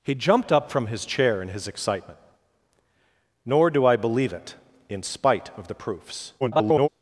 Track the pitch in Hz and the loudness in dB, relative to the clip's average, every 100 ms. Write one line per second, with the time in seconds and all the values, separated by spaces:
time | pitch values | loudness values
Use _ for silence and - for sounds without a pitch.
0 | - 135 156 233 240 151 - 139 110 110 | -6 -2 2 2 2 0 0 -4 -4 -8
1 | - - 127 101 92 104 98 - - 98 | -6 0 0 0 -6 -10 -10 -6 -4 -4
2 | - 85 _ _ _ _ _ _ _ _ | -8 -20 _ _ _ _ _ _ _ _
3 | _ _ _ _ 120 147 170 143 127 117 | _ _ _ _ 0 4 4 4 4 4
4 | 113 120 95 87 - - _ _ _ 98 | 2 0 -2 -6 -16 -20 _ _ _ -10
5 | - - 135 104 - - 95 87 - 87 | -10 0 2 2 -4 -18 -14 -10 -8 -10
6 | - - - _ 127 127 107 151 147 _ | -12 -16 -16 _ 0 0 2 2 2 _